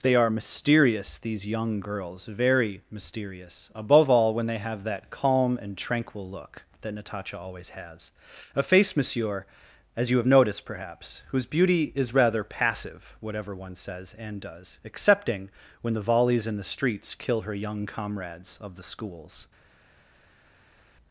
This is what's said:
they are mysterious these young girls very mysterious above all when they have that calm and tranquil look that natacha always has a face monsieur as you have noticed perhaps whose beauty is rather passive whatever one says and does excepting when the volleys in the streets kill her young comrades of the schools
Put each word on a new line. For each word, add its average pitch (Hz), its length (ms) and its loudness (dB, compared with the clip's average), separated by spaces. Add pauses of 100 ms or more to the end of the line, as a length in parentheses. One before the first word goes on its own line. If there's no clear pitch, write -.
they 131 140 4
are 120 140 6
mysterious 117 880 2
these 107 260 -6
young 110 340 -2
girls 95 460 -8
very 113 560 2 (100)
mysterious 98 840 -10
above 135 340 8
all 113 240 6
when 113 140 0
they 113 100 -2
have 107 260 -6
that 101 280 -6
calm 131 500 2
and 101 160 -8
tranquil 113 500 -6
look 92 360 -12 (180)
that 107 120 -6
natacha 104 440 -10
always 90 340 -12
has 85 400 -14 (440)
a 139 80 2
face 196 340 4
monsieur 107 480 -2 (500)
as 120 140 0
you 123 80 4
have 117 80 2
noticed 127 400 6
perhaps 92 640 -12
whose 131 160 -2
beauty 170 480 2
is 123 220 -2
rather 113 280 4
passive 101 760 -4
whatever 104 360 -8
one 92 200 -12
says 92 420 -10
and 107 240 -10
does 87 420 -14
excepting 107 680 0 (320)
when 117 100 -2
the 110 80 -2
volleys 117 460 4
in 107 100 -2
the 101 60 -6
streets - 500 -2
kill 117 280 -2
her 101 120 -6
young 104 320 -4
comrades 95 720 -8
of 98 180 -12
the 95 60 -14
schools 87 640 -10 (1700)